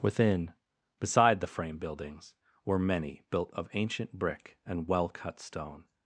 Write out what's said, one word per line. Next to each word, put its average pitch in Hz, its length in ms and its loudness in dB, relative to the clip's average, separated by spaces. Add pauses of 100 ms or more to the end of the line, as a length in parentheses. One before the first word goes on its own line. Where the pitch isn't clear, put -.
Within, 101 520 2 (460)
beside 113 420 6
the 85 60 -2
frame 80 300 -6
buildings, 76 560 -10 (320)
were 98 140 2
many 87 500 0
built 87 240 -2
of - 200 -6
ancient 110 400 -4
brick 90 520 -4
and 85 220 -4
well 87 220 2
cut - 300 -10
stone. 73 460 -10 (200)